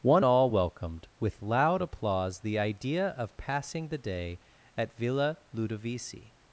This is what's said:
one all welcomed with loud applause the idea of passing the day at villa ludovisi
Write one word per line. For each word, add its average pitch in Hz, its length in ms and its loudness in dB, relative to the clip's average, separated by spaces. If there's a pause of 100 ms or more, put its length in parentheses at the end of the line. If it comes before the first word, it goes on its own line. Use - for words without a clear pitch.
one 147 240 6
all 127 260 6
welcomed 90 600 0 (120)
with 107 220 -2
loud 143 400 2
applause 95 580 -2
the 107 180 -2
idea 127 600 -2
of 117 180 -8
passing 143 520 -6
the 151 100 -6
day 90 400 -6 (400)
at 113 180 -4
villa 139 400 0 (180)
ludovisi 113 800 -6 (180)